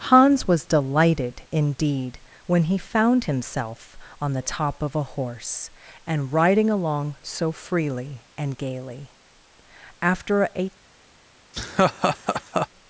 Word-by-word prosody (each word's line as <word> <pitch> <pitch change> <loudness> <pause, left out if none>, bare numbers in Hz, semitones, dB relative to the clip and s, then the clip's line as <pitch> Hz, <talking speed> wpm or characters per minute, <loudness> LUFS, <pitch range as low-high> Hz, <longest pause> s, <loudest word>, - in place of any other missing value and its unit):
Hans 265 +1 +8
was 175 -5 +3
delighted 150 -3 +2
indeed 145 -4 -1 0.3
when 175 -1 +4
he 190 +4 +1
found 230 +6 +3
himself 130 - -5 0.2
on 145 -1 -1
the 130 -1 -3
top 150 +1 -3
of 145 - -4
a 155 - 0
horse, 130 -4 -6 0.3
and 145 -5 -3
riding 190 +7 +5
along 150 -8 -1
so 165 -2 -3
freely 140 -7 -4
and 140 -4 -4
gaily. 130 -1 -9 0.9
After 190 +3 +2
a 185 +1 -3
150 Hz, 105 wpm, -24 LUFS, 135-175 Hz, 0.9 s, Hans